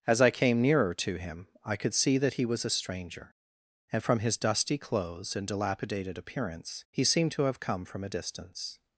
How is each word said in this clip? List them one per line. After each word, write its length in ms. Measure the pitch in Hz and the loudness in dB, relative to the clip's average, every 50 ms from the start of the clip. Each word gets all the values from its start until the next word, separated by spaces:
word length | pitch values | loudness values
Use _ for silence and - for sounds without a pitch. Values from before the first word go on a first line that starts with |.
| _ | _
As 120 | - 117 117 | 2 6 6
I 120 | 131 120 | 6 6
came 320 | - - 143 123 117 117 120 | 6 4 4 4 6 6 4
nearer 320 | 135 156 147 110 90 85 | 6 6 4 4 2 0
to 200 | - - 107 90 | -2 -4 -4 -4
him 320 | 85 85 82 80 85 95 _ _ - _ | -4 -6 -8 -10 -10 -14 _ _ -14 _
I 120 | 110 104 | -6 -4
could 180 | - - 120 - | 0 0 0 0
see 240 | - - 151 135 | 2 2 4 4
that 160 | 135 139 131 - | 4 2 0 0
he 120 | - 127 | 0 0
was 200 | 113 117 113 - | 0 0 -2 -2
a 60 | 113 | -2
stranger, 600 | - - - - 92 92 90 85 - - - - _ _ _ _ _ _ _ _ _ _ _ _ | -2 -2 -4 -6 -8 -8 -8 -10 -12 -14 -16 -18 _ _ _ _ _ _ _ _ _ _ _ _
and 140 | - 110 - | -4 -2 2
from 160 | - 123 113 | 2 2 2
his 160 | 110 117 107 | 2 0 0
dusty 420 | - - 110 107 - - - 151 143 | 2 0 0 2 0 0 -2 -2 -4
clothes 560 | - - 123 104 87 85 85 85 98 - - | -2 -2 -2 -2 -2 -2 -8 -10 -10 -6 -6
and 120 | 104 98 | -6 -4
dilapidated 720 | 95 104 98 104 95 98 - - 104 107 101 92 95 87 | -4 -2 -2 0 -2 -2 -4 -4 -4 -4 -4 -4 -6 -8
appearance 680 | 92 - - - 143 120 92 82 82 - - - - - _ | -10 -12 -8 -6 -4 -4 -4 -6 -8 -12 -14 -14 -14 -16 _
he 100 | _ - | _ 0
seemed 300 | 131 - - 170 165 156 | 2 2 4 4 2 2
to 100 | - - | 2 2
have 160 | 143 135 127 - | 0 0 0 -2
come 260 | - - 107 90 90 | -4 -4 -4 -4 -4
from 200 | - - 95 98 | -8 -8 -8 -6
a 40 | 98 | -4
distance. 680 | - 87 82 - - - 85 92 90 - - - - _ _ _ _ | -4 -6 -6 -6 -12 -12 -16 -14 -14 -12 -12 -12 -14 _ _ _ _